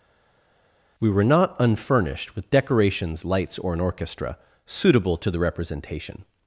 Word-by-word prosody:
We 110 Hz, -2 st, +2 dB
were 100 Hz, +1 st, +3 dB
not 160 Hz, -, +4 dB
unfurnished 110 Hz, -, 0 dB
with -, -, -10 dB
decorations, 100 Hz, -, +2 dB
lights, 90 Hz, -3 st, -2 dB
or 90 Hz, -1 st, -4 dB
an 85 Hz, -, -3 dB
orchestra, 90 Hz, -1 st, -5 dB, 0.3 s
suitable 90 Hz, -2 st, +3 dB
to 85 Hz, -, -3 dB
the 85 Hz, -, -4 dB
representation. 85 Hz, -3 st, -6 dB
95 Hz, 130 wpm, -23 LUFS, 85-115 Hz, 0.3 s, not